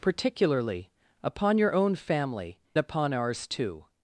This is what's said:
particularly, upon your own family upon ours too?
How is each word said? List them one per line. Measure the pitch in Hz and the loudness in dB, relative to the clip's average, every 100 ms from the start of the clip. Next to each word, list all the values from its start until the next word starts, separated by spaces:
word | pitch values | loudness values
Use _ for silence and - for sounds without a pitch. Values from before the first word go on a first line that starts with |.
particularly, | 190 175 254 - 175 135 117 90 90 _ _ _ | 0 0 -2 2 2 2 0 -4 -8 _ _ _
upon | - - 202 214 | -8 0 2 4
your | 214 | 4
own | 185 196 | 4 2
family | 180 - 156 135 113 85 - _ 156 | 0 -2 -2 -2 -6 -8 -14 _ -2
upon | 147 160 147 | 0 -2 0
ours | 131 120 120 - | 0 -2 -4 -8
too? | - 113 78 - _ | -4 -4 -4 -16 _